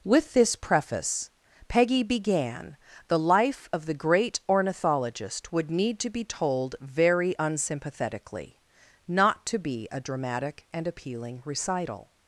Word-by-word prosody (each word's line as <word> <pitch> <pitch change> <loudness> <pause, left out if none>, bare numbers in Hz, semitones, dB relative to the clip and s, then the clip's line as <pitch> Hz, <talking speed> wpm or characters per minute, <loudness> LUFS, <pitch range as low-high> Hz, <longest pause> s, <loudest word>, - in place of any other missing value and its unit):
With 300 +8 +4
this 240 -2 +6
preface - - 0 0.4
Peggy 245 +2 +4
began. 185 - -1 0.3
The 170 - +3
life 195 +11 +3
of 170 -3 -3
the 160 - -2
great 175 - +2
ornithologist 175 -11 0
would 165 -1 -1
need 205 +7 0
to 245 - -1
be 235 0 -5
told 130 -8 -2
very 170 +6 +3
unsympathetically, 145 -7 -4 0.4
not 195 +4 +3
to 230 - 0
be 125 - -6
a 135 - -6
dramatic 130 +1 -6
and 165 0 -5
appealing 125 -7 -8
recital. 160 - -4
165 Hz, 125 wpm, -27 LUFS, 135-195 Hz, 0.4 s, this